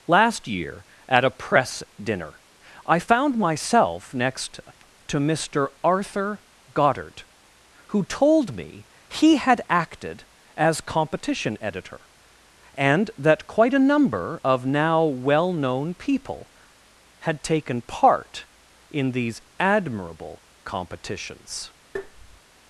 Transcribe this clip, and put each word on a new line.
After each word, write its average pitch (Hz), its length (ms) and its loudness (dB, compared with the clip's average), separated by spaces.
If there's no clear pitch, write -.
Last 214 400 2
year, 87 360 -8
at 127 180 4
a 127 60 2
Press - 520 0
dinner, 95 400 -6
I 160 120 2
found 240 400 0
myself 156 760 0
next 131 460 -4
to 156 120 -2
Mister 143 540 -2
Arthur 196 580 -2
Goddard, 117 500 0
who 208 180 -2
told 285 500 2
me 85 320 -14
he 311 260 6
had - 340 2
acted 156 540 -4
as 160 240 2
Competition 160 800 -4
Editor, 92 400 -10
and 143 420 2
that 151 320 2
quite 240 280 2
a 269 100 6
number 165 600 0
of 131 200 2
now 160 380 2
well 147 500 2
known 143 420 -2
people - 560 -6
had 160 220 -4
taken 147 380 -4
part - 680 0
in 135 200 -2
these 120 300 -4
admirable 101 840 -4
competitions. - 1120 -10